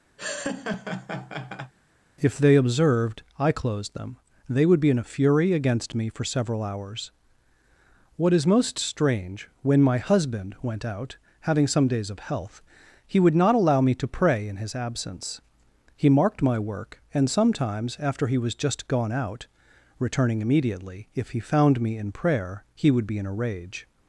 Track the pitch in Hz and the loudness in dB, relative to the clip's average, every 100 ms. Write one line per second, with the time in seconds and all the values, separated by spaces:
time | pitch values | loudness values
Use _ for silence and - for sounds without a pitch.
0 | _ _ - - 277 - 226 208 180 - | _ _ -10 -8 -8 -8 -8 -8 -8 -10
1 | - 160 - 131 127 - - _ _ _ | -8 -12 -10 -14 -12 -14 -16 _ _ _
2 | _ _ 139 - 143 143 127 120 160 117 | _ _ -2 2 6 6 4 2 2 2
3 | 117 110 - - 143 156 127 104 104 - | -2 -6 -20 -2 -2 -2 -4 -6 -8 -10
4 | 107 123 _ _ - 123 160 175 147 123 | -12 -14 _ _ -4 0 4 4 4 2
5 | 107 - 139 147 180 170 131 117 - 117 | -2 0 2 2 2 0 0 0 -2 -6
6 | 110 - 120 131 113 110 104 101 98 110 | -6 -6 -6 -4 -4 -4 -6 -8 -10 -14
7 | - _ _ _ _ _ _ _ _ _ | -14 _ _ _ _ _ _ _ _ _
8 | _ - 175 175 143 220 247 - - - | _ -2 2 4 4 4 2 -6 -8 0
9 | 147 113 90 98 - _ 131 139 135 123 | 0 0 -6 -14 -16 _ 2 6 6 2
10 | - 202 147 113 95 98 123 110 117 98 | 2 2 2 -6 -8 -8 -8 -6 -8 -8
11 | 131 - _ _ - 151 143 156 131 120 | -10 -14 _ _ 0 2 4 4 2 0
12 | 101 95 - 135 90 - _ - - _ | -4 -10 -8 -8 -8 -18 _ -20 -20 _
13 | _ 190 175 160 185 240 170 135 131 120 | _ 4 6 6 4 4 4 4 4 0
14 | 131 - 180 117 104 95 110 127 120 117 | -4 2 2 2 -4 -8 -8 -6 -8 -8
15 | 110 90 - - _ _ _ _ _ _ | -10 -12 -14 -14 _ _ _ _ _ _
16 | 147 139 190 - 135 113 107 101 101 - | 4 4 4 0 0 0 -4 -8 -12 -18
17 | _ 147 135 - 233 214 120 104 120 - | _ -2 0 2 2 2 -4 -4 -6 -6
18 | 147 - 123 127 117 - 143 - - 127 | -6 -4 -2 0 -2 -4 -4 -6 -4 -2
19 | 113 123 110 117 - _ _ _ _ _ | -2 -4 -6 -10 -18 _ _ _ _ _
20 | 123 - 123 110 110 151 127 95 92 92 | -4 0 0 0 2 2 0 -6 -10 -14
21 | - - - 120 - 151 147 123 113 110 | -10 -8 -6 -8 0 4 4 4 0 -4
22 | 104 - 175 131 90 98 _ - 156 123 | -8 -4 -2 0 -4 -12 _ 0 2 2
23 | 107 104 98 98 120 95 87 - - _ | 0 -4 -4 -4 -6 -6 -12 -16 -18 _